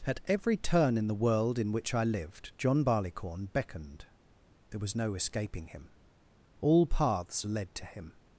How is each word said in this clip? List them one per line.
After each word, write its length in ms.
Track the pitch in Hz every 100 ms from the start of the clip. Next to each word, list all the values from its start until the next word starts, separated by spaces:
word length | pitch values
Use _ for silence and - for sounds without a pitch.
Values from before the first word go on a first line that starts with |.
At 140 | - 127
every 320 | - 196 233 220
turn 400 | - 170 143 113
in 100 | 107
the 60 |
world 460 | 104 117 110 113 120
in 120 | 104
which 220 | 110 -
I 100 | 120
lived, 500 | 113 107 80 - - -
John 280 | 131 143
Barleycorn 640 | 127 110 92 - 92 87 98
beckoned. 580 | 139 - 85 73 71 - _ _ - _ _ _
There 100 | 107
was 160 | 101 110
no 180 | 113
escaping 540 | 95 - - 101 90 78
him. 240 | 76 69 - - _ _ _ _ -
All 260 | 147 170 170
paths 580 | - 143 95 87 -
led 320 | 104 107 95 -
to 100 | 98
him. 300 | 107 80 - -